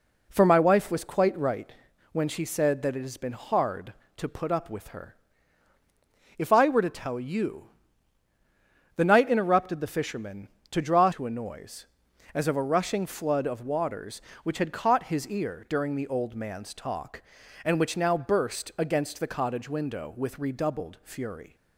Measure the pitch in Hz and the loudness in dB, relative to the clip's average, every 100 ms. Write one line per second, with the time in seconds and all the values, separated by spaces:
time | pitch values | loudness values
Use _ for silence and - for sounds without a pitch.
0 | _ _ _ - 190 165 170 202 - 165 | _ _ _ 6 8 8 8 6 4 -4
1 | - - 190 185 139 107 104 - _ _ | -2 2 2 2 -2 -2 -8 -20 _ _
2 | _ 160 151 - 156 - 147 139 139 131 | _ -2 -2 -2 -6 2 2 2 -2 -4
3 | 131 127 127 120 - 202 127 95 92 - | -8 -6 -8 -8 0 2 2 -4 -12 -18
4 | _ - 151 - 160 170 - 104 - 107 | _ -10 -10 -6 -2 -2 -4 -12 -10 -16
5 | - _ _ _ _ _ _ _ _ _ | -16 _ _ _ _ _ _ _ _ _
6 | _ _ _ - 156 220 285 254 175 - | _ _ _ -8 4 6 6 4 0 -4
7 | 139 123 127 202 165 78 - _ _ _ | -6 -4 -4 -2 -4 -6 -18 _ _ _
8 | _ _ _ _ _ _ _ _ _ - | _ _ _ _ _ _ _ _ _ 0
9 | 170 214 262 226 185 185 185 160 143 165 | 6 6 6 2 6 4 4 -6 -4 -2
10 | 147 123 107 98 95 _ _ 175 147 170 | -4 -6 -8 -12 -16 _ _ -4 4 6
11 | 185 170 123 117 107 73 - - - _ | 6 2 -6 -6 -8 -10 -16 -18 -20 _
12 | _ _ - 143 151 139 135 165 180 208 | _ _ -8 -2 0 0 2 0 0 -4
13 | 185 - 156 143 135 120 123 147 160 104 | -4 -6 -2 0 0 -6 -4 -4 -4 -6
14 | 104 - - - 165 160 165 - 226 247 | -12 -16 -18 -8 -6 -2 -4 0 2 2
15 | - 156 139 202 135 82 - 147 143 139 | 0 -6 -4 -4 -4 -6 -4 -2 -2 -4
16 | 139 127 120 113 107 98 104 - 135 90 | -4 -4 -4 -6 -8 -10 -12 -10 -6 -6
17 | - - _ - - - 156 165 160 175 | -8 -18 _ -20 -20 -6 -2 0 0 0
18 | 170 170 139 202 123 - - - 156 156 | 0 0 2 0 0 -6 -10 -4 0 0
19 | 147 - 160 - 123 120 127 151 147 107 | -2 -6 -8 -2 -2 -4 -6 -6 -4 -6
20 | 76 120 127 - 139 127 156 120 101 98 | -8 -6 -6 -4 -6 -2 -4 -4 -10 -14
21 | - - 120 82 67 _ _ | -16 -10 -8 -10 -16 _ _